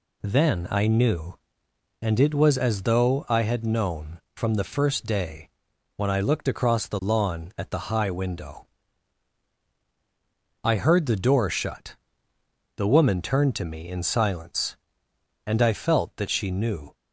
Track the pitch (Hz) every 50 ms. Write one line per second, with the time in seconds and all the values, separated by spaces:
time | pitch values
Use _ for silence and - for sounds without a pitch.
0 | _ _ _ _ - 101 101 131 165 156 104 87 85 - 101 101 104 110 110 113
1 | 123 120 95 82 80 85 - _ _ _ _ _ _ _ _ _ _ _ _ _
2 | 113 113 110 107 139 156 156 143 151 151 135 127 131 123 107 101 92 113 113 120
3 | 123 123 135 143 - - 117 113 113 107 120 117 110 113 110 117 104 92 82 76
4 | 78 76 82 - _ _ _ - - 113 110 104 98 - - - 143 143 139 -
5 | - - 110 101 90 82 78 73 - _ _ _ _ _ _ _ _ _ _ -
6 | 104 98 98 98 98 117 151 - _ 139 120 - - 120 117 113 - - - 98
7 | 92 98 113 110 104 92 85 82 82 85 - - 92 - - 87 - - 110 110
8 | 107 98 90 90 95 92 90 80 76 73 76 - - _ _ _ _ _ _ _
9 | _ _ _ _ _ _ _ _ _ _ _ _ _ _ _ _ _ _ _ _
10 | _ _ _ _ _ _ _ _ _ _ _ _ - 117 113 98 92 143 170 180
11 | 156 127 113 95 92 123 139 131 107 90 - - - 92 71 - _ - - _
12 | _ _ _ _ _ _ _ _ _ _ _ _ _ _ _ - 104 101 123 160
13 | 156 117 95 90 - - - 139 147 139 - - 90 82 80 80 82 87 92 92
14 | 92 - - 120 110 104 92 85 80 - - - - - - _ _ _ _ _
15 | _ _ _ _ _ _ _ _ _ 107 110 110 120 117 104 - - - 165 120
16 | 85 - _ - 104 - - - - 95 90 95 110 117 101 78 73 69 _ _
17 | _ _